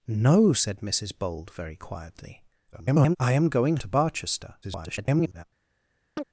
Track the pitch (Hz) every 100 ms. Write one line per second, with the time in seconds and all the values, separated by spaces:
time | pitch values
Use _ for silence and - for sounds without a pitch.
0 | - 110 120 185 220 127 - 98 104 -
1 | 101 - 92 82 90 - 82 78 - 87
2 | 82 - - - _ _ _ - - 147
3 | 143 175 123 135 160 127 135 160 98 131
4 | 160 - - - - - 98 95 80 -
5 | 107 151 165 85 82 _ _ _ _ _
6 | _ - 285